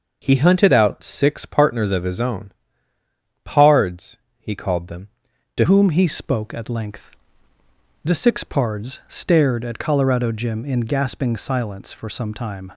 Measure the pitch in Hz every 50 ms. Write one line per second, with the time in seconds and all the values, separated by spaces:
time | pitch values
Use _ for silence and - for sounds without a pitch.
0 | _ _ _ _ _ - 135 123 135 175 185 180 - 185 139 117 107 104 - _
1 | - - - - 139 147 - - - _ - - 147 147 117 120 107 98 98 90
2 | 87 92 92 95 120 127 113 95 98 101 _ _ _ _ _ _ _ _ _ _
3 | _ _ _ _ _ _ _ _ _ - - 147 143 151 147 135 107 92 90 -
4 | - - - _ _ _ _ _ _ - 104 - - 101 90 87 87 87 90 87
5 | 98 - _ _ _ _ _ _ _ _ _ - 117 143 196 202 202 190 147 165
6 | 190 156 - - - - 135 110 107 _ - 120 113 - 120 117 110 104 104 -
7 | - - _ _ _ _ _ _ _ _ _ _ _ _ _ _ _ _ _ _
8 | _ 151 180 - - 240 233 - - _ - 147 123 110 107 104 104 127 - -
9 | _ _ - - - - 180 160 147 135 123 117 117 120 113 - - - 147 139
10 | 135 135 127 123 123 117 113 107 117 117 110 110 120 147 131 123 117 113 143 139
11 | 139 123 - _ 139 120 117 - - - 135 127 120 104 98 95 95 - - -
12 | - 107 - - 117 107 104 - 120 107 101 95 95 92 -